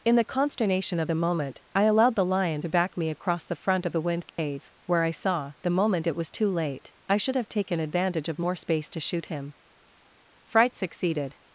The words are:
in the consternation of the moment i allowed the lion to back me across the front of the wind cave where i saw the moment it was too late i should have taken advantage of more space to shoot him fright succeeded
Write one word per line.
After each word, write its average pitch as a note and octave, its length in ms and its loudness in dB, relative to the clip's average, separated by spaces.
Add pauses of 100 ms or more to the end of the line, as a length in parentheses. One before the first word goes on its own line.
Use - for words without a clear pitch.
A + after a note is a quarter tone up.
in A#3 120 4
the A#3 100 4
consternation G3 720 0
of D#3+ 100 0
the E3 140 0
moment E3 400 -2 (140)
i G3+ 80 4
allowed A3 320 4
the F#3+ 80 2
lion F3+ 380 0
to D#3 100 -4
back F3 280 0
me D#3+ 120 0
across E3+ 360 -4
the E3+ 100 -4
front F#3 280 0
of D#3+ 100 -2
the D#3+ 100 0
wind E3+ 240 -2
cave D3 480 -6 (100)
where E3+ 200 2
i E3 60 2
saw D#3+ 520 -4
the F3 80 0
moment F3+ 360 2
it D#3+ 100 0
was E3 140 -4
too G#3 200 0
late D#3+ 420 -4 (160)
i G3+ 80 4
should B3 200 0
have A#3+ 120 -2
taken F#3+ 320 -2
advantage E3 480 -2
of D#3 100 -4
more F3 180 -2
space D#3+ 340 -2
to E3 100 -6
shoot E3+ 260 -4
him D3 280 -8 (920)
fright A#3+ 320 4
succeeded D3 600 -2 (180)